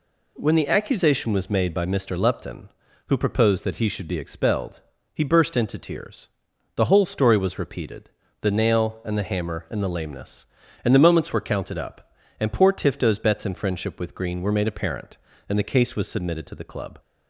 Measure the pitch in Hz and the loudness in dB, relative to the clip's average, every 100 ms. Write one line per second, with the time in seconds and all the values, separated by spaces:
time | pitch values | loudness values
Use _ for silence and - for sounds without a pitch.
0 | _ _ _ - 151 160 147 202 - 220 | _ _ _ -4 2 2 2 0 0 2
1 | 160 139 120 101 - 98 92 82 87 98 | 2 2 0 -2 0 0 0 -2 -2 -2
2 | - 87 113 131 - 57 95 _ _ _ | -2 0 0 -2 -10 -14 -18 _ _ _
3 | _ 131 131 - 110 92 98 85 110 - | _ -2 0 2 4 4 -2 -2 -4 -4
4 | 82 82 69 - 127 78 58 - _ _ | -6 -6 -6 -2 0 0 -4 -14 _ _
5 | _ - 143 165 156 123 107 101 - 71 | _ -6 2 2 2 0 -2 -4 -8 -10
6 | - - - _ _ _ _ - 110 202 | -12 -18 -20 _ _ _ _ -2 4 4
7 | 196 - 127 107 95 - 87 - 76 55 | 2 2 4 4 2 -4 -8 -6 -10 -10
8 | - _ _ _ 104 104 113 113 110 110 | -18 _ _ _ 0 2 2 2 0 -4
9 | 107 104 95 92 85 82 - 107 98 87 | -4 -4 -2 -4 -4 -6 -6 -4 -2 -2
10 | 78 67 - - - _ - - 123 135 | -6 -8 -14 -18 -20 _ -20 -4 4 6
11 | 165 170 - 110 - 101 92 85 65 - | 8 4 2 -4 0 -4 -2 -6 -8 -12
12 | _ _ _ _ 110 - 190 190 143 - | _ _ _ _ -4 4 2 4 -2 2
13 | 117 101 110 104 104 90 98 90 95 - | 0 2 0 0 -4 -4 -4 -2 -6 -6
14 | 87 - 90 90 95 104 107 - 90 64 | -10 -4 -4 -2 0 0 0 -2 -4 -4
15 | - - _ _ _ 104 - 131 120 - | -10 -20 _ _ _ -2 2 0 0 -2
16 | 98 107 90 80 76 80 - 73 52 82 | -4 -4 -4 -6 -8 -12 -12 -10 -12 -14
17 | _ _ | _ _